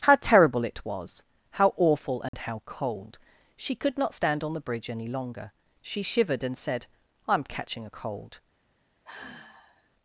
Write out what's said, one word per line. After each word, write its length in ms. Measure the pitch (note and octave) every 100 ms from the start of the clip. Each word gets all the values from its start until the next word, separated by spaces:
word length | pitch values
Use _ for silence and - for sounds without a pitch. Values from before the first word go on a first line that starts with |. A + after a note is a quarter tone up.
How 100 | -
terrible 500 | C#4+ - G#3+ D#3 B2
it 180 | A#2 -
was, 380 | - G2 E2+ - _ _ _
how 240 | - G3 -
awful 460 | E3+ D3 - B2+
and 160 | - -
how 240 | - A2
cold, 540 | - - C3+ G#2 - - _ _ _
she 200 | _ -
could 240 | C4 C#4 C4+
not 160 | C4+
stand 320 | - D#3+ D3 D#3
on 80 |
the 80 | D#3+
bridge 280 | C#3 A#2 -
any 200 | A2+ A2+
longer. 440 | C3 B2+ A#2 G#2+ _ _ _
She 220 | - G#3
shivered 400 | G3 - G3 C3+
and 120 | B2+ B2+
said, 300 | - B2+ - _ _ _ -
'I'm 160 | F#3+
catching 400 | - - - A#2+
a 60 | G#2+
cold.' 540 | - A2+ G#2 A2+ - _ _ _ _ _ _ - - - - - - _ _ _ _